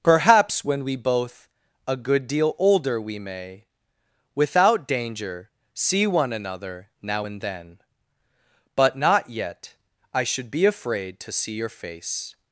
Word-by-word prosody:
Perhaps 205 Hz, +7 st, +6 dB
when 140 Hz, -1 st, -1 dB
we 135 Hz, 0 st, -3 dB
both 125 Hz, -1 st, -2 dB, 0.4 s
a 130 Hz, -, 0 dB
good 135 Hz, +2 st, 0 dB
deal 155 Hz, +4 st, 0 dB
older 180 Hz, -, +3 dB
we 105 Hz, -1 st, -8 dB
may, 95 Hz, +1 st, -11 dB, 0.7 s
without 180 Hz, -, +4 dB
danger, 110 Hz, -7 st, -5 dB, 0.2 s
see 200 Hz, +3 st, +2 dB
one 155 Hz, -, +1 dB
another 95 Hz, -2 st, -9 dB
now 105 Hz, 0 st, -3 dB
and 105 Hz, -1 st, -10 dB
then; 85 Hz, -4 st, -9 dB, 1.0 s
but 135 Hz, 0 st, +4 dB
not 160 Hz, +7 st, +3 dB
yet. 115 Hz, -2 st, -8 dB, 0.4 s
I -, -, +1 dB
should 125 Hz, -3 st, -3 dB
be 160 Hz, +6 st, 0 dB
afraid 115 Hz, -, 0 dB
to -, -, -11 dB
see 110 Hz, -, -1 dB
your 115 Hz, +1 st, -4 dB
face. 85 Hz, -5 st, -8 dB
120 Hz, 140 wpm, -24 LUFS, 105-150 Hz, 1.0 s, Perhaps